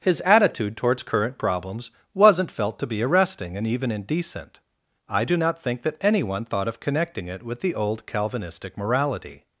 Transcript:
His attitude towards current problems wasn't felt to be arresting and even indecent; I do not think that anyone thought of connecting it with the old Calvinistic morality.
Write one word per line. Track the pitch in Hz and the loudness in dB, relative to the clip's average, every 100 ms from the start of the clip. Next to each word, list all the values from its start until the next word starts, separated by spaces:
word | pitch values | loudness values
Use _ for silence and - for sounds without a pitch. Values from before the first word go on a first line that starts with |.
His | 196 160 | 0 0
attitude | 185 220 214 - 104 | 4 6 4 2 -4
towards | 107 123 123 | 0 0 0
current | - 107 110 131 | 0 0 0 -2
problems | 104 92 95 107 117 _ _ | -2 -2 -4 -8 -10 _ _
wasn't | 190 208 175 180 | 6 6 6 -2
felt | - 107 110 | -2 -4 -2
to | 127 | -4
be | 107 | 0
arresting | 123 180 190 - 87 | 2 4 2 -2 -6
and | 95 113 | -4 -2
even | 120 123 | -2 -2
indecent; | 107 101 165 170 90 71 - _ _ _ _ - | -4 -2 -4 -2 -10 -12 -20 _ _ _ _ -2
I | 104 | 0
do | 120 175 | 2 2
not | 160 160 | 0 0
think | - 120 | -4 -2
that | 156 - | -4 0
anyone | 202 214 110 98 | 2 2 0 -2
thought | 113 101 101 | -2 -2 -2
of | - | -4
connecting | - 143 170 - 87 | -2 -2 -2 -4 -8
it | 92 | -8
with | 117 120 | -8 -4
the | 127 | -4
old | 107 107 110 - | 0 -2 -2 -4
Calvinistic | 104 104 117 87 - 95 101 | -2 -2 -4 -8 -10 -10 -6
morality. | 101 127 143 98 - 71 _ _ | -2 0 0 -4 -10 -18 _ _